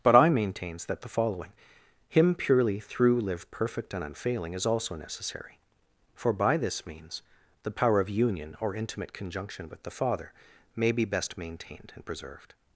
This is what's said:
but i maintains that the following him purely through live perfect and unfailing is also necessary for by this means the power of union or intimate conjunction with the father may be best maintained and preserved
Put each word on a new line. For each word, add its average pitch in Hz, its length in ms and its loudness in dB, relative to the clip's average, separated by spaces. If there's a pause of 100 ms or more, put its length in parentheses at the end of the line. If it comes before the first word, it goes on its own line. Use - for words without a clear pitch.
but 117 120 8
i 147 140 10
maintains 92 560 -2
that - 160 -4
the 110 80 -12
following 98 420 -2 (560)
him 175 280 4
purely 120 440 2
through 123 400 4
live 95 320 -6
perfect - 420 -6
and 92 100 -6
unfailing 85 500 -4
is 92 120 -6
also 113 300 0
necessary - 640 -12 (540)
for 117 200 0
by 104 240 2
this 117 280 -4
means 80 360 -14 (420)
the 110 80 -4
power 110 280 4
of 95 100 0
union 98 500 0
or 101 160 -4
intimate 110 380 -8
conjunction 92 560 -8
with - 140 -16
the - 80 -10
father 104 420 -4 (420)
may 113 160 2
be 117 140 0
best 98 320 -4
maintained - 580 -12
and - 100 -16
preserved - 480 -12 (220)